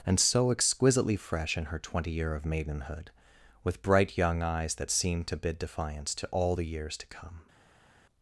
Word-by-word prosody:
And 95 0 +3
so 125 +5 +6
exquisitely 125 -1 +4
fresh 85 -3 -3
in 80 - -4
her 80 +1 -7
twenty 85 +1 -5
year 80 -1 -3
of 75 +1 -8
maidenhood, 75 -3 -6 0.5
with 90 0 -3
bright 95 0 +4
young 85 -2 +2
eyes 80 -1 -2
that - - -8
seemed 85 -2 +1
to - - -4
bid 80 0 -5
defiance 75 +1 -5
to - - -6
all 90 -1 +1
the 85 -1 -3
years 80 -1 -7
to - - -12
come. 85 -1 -16
85 Hz, 185 wpm, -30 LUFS, 80-90 Hz, 0.5 s, so